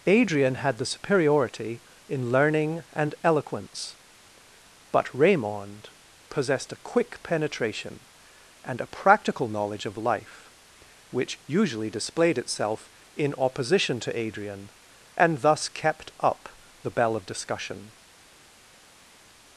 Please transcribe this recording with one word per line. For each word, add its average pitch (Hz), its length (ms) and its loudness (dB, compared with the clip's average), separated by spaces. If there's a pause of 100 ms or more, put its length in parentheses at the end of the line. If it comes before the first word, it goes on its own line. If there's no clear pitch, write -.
Adrian 165 480 4
had 123 220 -2
the 113 80 -4
superiority 143 960 0 (260)
in 127 240 -2
learning 151 520 2 (100)
and 151 200 0 (100)
eloquence; 139 760 -2 (920)
but - 220 0
Raymond 104 760 0 (400)
possessed 135 420 -2
a 127 60 -10
quick - 460 -4
penetration, 147 760 -4 (640)
and 123 180 -6
a - 60 -6
practical - 600 2
knowledge 104 380 -4
of 110 120 -8
life, 110 520 -4 (600)
which - 360 -4
usually 131 440 0
displayed 165 480 0
itself - 520 -4 (260)
in 143 220 0
opposition 131 640 0
to - 180 -6
Adrian, 101 540 -8 (440)
and 165 240 4
thus 151 300 2
kept - 500 -4
up - 300 0 (340)
the - 80 -4
bell 113 240 2
of 104 120 -6
discussion. 104 680 -10 (1700)